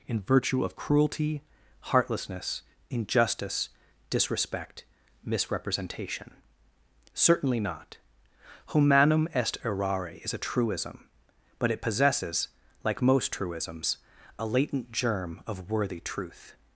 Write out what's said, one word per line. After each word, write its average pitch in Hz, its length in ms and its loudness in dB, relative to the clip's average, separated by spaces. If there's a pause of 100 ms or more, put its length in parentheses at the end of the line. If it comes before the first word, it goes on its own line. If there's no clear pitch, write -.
"In 113 140 0
virtue 131 420 4
of 95 120 -4
cruelty, 151 680 0 (380)
heartlessness, - 800 -2 (260)
injustice, 117 800 0 (400)
disrespect, - 760 -4 (380)
misrepresentation?" - 1080 -4 (800)
"Certainly 135 460 4
not. - 380 -6 (760)
Humanum 147 600 6
est 123 300 0
errare 95 600 -2
is - 100 -6
a 117 40 -6
truism; - 720 -2 (500)
but 113 120 0
it 110 100 -4
possesses, 113 680 0 (360)
like 107 180 -2
most 131 300 4
truisms, 82 680 -6 (420)
a 113 60 -4
latent 127 460 0
germ 95 540 -2
of 92 240 -6
worthy 98 300 -2
truth. - 560 -8 (200)